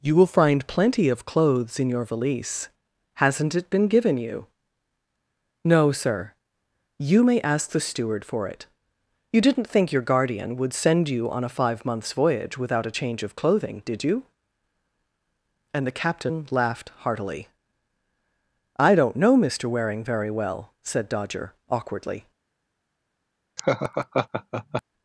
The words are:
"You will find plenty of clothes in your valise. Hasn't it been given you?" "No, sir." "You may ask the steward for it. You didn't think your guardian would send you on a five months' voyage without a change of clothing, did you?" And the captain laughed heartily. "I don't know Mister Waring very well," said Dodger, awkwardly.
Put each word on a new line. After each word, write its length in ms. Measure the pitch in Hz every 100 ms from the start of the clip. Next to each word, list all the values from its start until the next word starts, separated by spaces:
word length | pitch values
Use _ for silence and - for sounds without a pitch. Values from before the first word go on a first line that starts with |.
"You 120 | 143
will 120 | 160 185
find 380 | - 151 143
plenty 440 | - - 220 254 147
of 180 | 120 -
clothes 520 | 160 156 127 117 -
in 80 | 131
your 180 | 120
valise. 640 | 113 113 135 123 - - - _ _ _ _ -
Hasn't 360 | 139 135 156
it 160 | 170 -
been 180 | 190 208
given 300 | 220 233 131
you?" 300 | 117 104 - _ _ _ _ _ _ _ _ _ _ _
"No, 280 | 165 165 151
sir." 420 | 135 135 101 101 _ _ _ _ _ _ _
"You 260 | 143 202
may 160 | 247 240
ask 280 | 147 151 -
the 100 | 156
steward 460 | - - 113 104
for 220 | - 117 98
it. 180 | - - _ _ _ _ _ _
You 100 | 226
didn't 280 | 262 262 214
think 220 | 214 175
your 100 | 139
guardian 540 | 120 131 131 104 101
would 180 | 123 127
send 340 | - 160 170 156
you 220 | 123 117
on 140 | 123
a 120 | 123
five 300 | - 123 117
months' 280 | - 113 -
voyage 440 | - 160 120 - 135
without 300 | 123 120 113
a 100 | -
change 280 | 127 117
of 120 | 104 -
clothing, 460 | 151 208 - 104
did 180 | - 110
you?" 220 | 143 233 - _ _ _ _ _ _ _ _ _ _ _ _ _ _
And 120 | 147 127
the 140 | -
captain 480 | 170 170 127 160 143
laughed 400 | 131 120 117 - -
heartily. 460 | 123 107 98 73 - _ _ _ _ _ _ _ _ _ _ _ _ -
"I 180 | 147 190
don't 220 | 127 123
know 180 | 208 269
Mister 320 | 151 - 123
Waring 340 | 120 110 107
very 280 | 113 113 107
well," 420 | 107 101 - 107 _
said 280 | - 123 104
Dodger, 420 | 107 101 - - _ _
awkwardly. 580 | 120 - 101 - 98 _ _ _ _ _ _ _ _ _ _ _ _ _ - - 123 - - - 127 - 117 _ 120 - 110 _ _